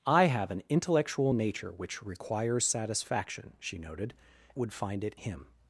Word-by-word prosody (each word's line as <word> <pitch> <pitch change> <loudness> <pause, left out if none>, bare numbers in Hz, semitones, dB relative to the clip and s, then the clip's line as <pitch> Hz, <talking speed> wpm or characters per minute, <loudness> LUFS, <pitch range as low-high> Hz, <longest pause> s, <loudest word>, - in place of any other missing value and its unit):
'I 170 +6 +9
have 120 - +2
an 95 0 -5
intellectual 150 -4 +4
nature 110 -4 0
which - - -7
requires 110 +5 0
satisfaction,' 110 -1 0
she - - -6
noted, 80 -1 -8 0.4
'would 120 -5 -2
find 100 0 -4
it 105 - -3
him. - - -9
110 Hz, 145 wpm, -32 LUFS, 100-135 Hz, 0.4 s, I